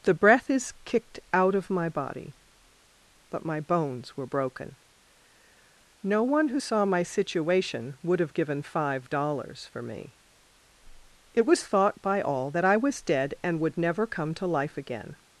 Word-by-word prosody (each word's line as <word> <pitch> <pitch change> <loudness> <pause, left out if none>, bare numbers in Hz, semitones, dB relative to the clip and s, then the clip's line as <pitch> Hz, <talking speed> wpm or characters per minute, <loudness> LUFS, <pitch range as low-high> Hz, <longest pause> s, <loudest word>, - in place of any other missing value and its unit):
The 190 - +5
breath 215 - +7
is 265 -3 0
kicked 235 -1 -3
out 185 +2 +5
of 195 -3 -1
my 180 -4 0
body, 165 - -7 0.9
but - - -7
my 160 -2 -3
bones 145 -7 -2
were 135 - -6
broken. 130 0 -5 1.3
No 210 +2 +2
one 300 +5 +3
who 285 +1 -1
saw 220 -6 +1
my 180 -2 +2
situation 175 - -1
would 180 +1 +1
have 165 -5 0
given 150 -4 -2
five 140 -5 -3
dollars 145 -2 -4
for - - -9
me. - - -12 1.2
It 230 0 +4
was 345 +1 +5
thought 200 0 +2
by 195 0 0
all 140 0 -2
that 175 +2 +1
I 195 +2 +7
was 280 +3 0
dead 135 +1 0
and 175 -2 -1
would 160 +1 -2
never 170 +6 +1
come 160 -6 -4
to 185 +1 -5
life 150 -3 -1
again. 125 -6 -9
175 Hz, 165 wpm, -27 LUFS, 145-200 Hz, 1.3 s, breath